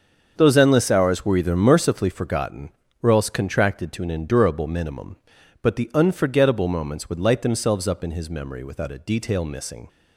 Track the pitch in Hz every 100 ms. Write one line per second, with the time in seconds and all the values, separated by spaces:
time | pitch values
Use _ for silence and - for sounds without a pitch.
0 | _ _ _ - 156 135 135 131 - 104
1 | 92 92 104 92 85 87 110 165 - -
2 | 95 - 92 80 58 57 73 _ _ _
3 | 117 110 - - 95 - 101 - 82 -
4 | 87 80 80 120 98 76 76 85 78 65
5 | 50 - _ _ _ _ 120 - 117 151
6 | 175 180 147 139 135 110 90 87 73 76
7 | - 85 98 127 123 113 117 104 95 90
8 | 85 82 78 80 69 64 67 - 76 69
9 | 90 110 - 95 80 67 - 58 - _
10 | _